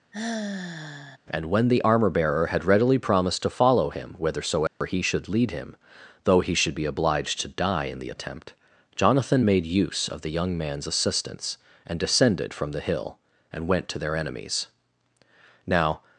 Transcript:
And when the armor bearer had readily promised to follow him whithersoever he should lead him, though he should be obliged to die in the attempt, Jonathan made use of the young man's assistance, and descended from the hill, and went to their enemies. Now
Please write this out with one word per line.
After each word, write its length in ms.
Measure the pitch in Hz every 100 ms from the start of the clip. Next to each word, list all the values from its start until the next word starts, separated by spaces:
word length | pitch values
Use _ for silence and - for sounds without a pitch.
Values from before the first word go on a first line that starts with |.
| _ 202 226 226 208 196 180 160 151 143 139 - -
And 160 | 80 80
when 220 | 101 120
the 140 | 123
armor 280 | 110 117 104
bearer 380 | 78 78 73 82
had 180 | 85 85
readily 320 | 101 123 131
promised 440 | - 98 90 -
to 80 | 95
follow 400 | - 127 127 73
him 260 | 71 60 -
whithersoever 680 | 80 73 - 82 76 _ -
he 160 | 92
should 260 | - 80 80
lead 240 | 107 120
him, 240 | 73 64 - _ - - _
though 160 | - 92
he 140 | 90
should 200 | 85 87
be 120 | 78 76
obliged 540 | 71 80 73 69 -
to 80 | -
die 380 | - 92 87 67
in 140 | 65
the 100 | 62
attempt, 440 | - - - - _ _ _ _ -
Jonathan 500 | 98 135 120 135
made 220 | 107 95
use 420 | 82 95 78 - -
of 140 | -
the 100 | 78
young 260 | 80 90 85
man's 300 | 78 71 76
assistance, 680 | - 101 - - - - - _ _ -
and 120 | 85
descended 540 | 92 - 127 90 52
from 180 | - 73
the 100 | 73
hill, 380 | - 78 - - _ _ _
and 160 | 82 82
went 220 | 90 -
to 100 | 78
their 160 | 76
enemies. 520 | 78 76 60 50 - - _ _ _ _ _ _ _ - _ -
Now 340 | 87 78 78 _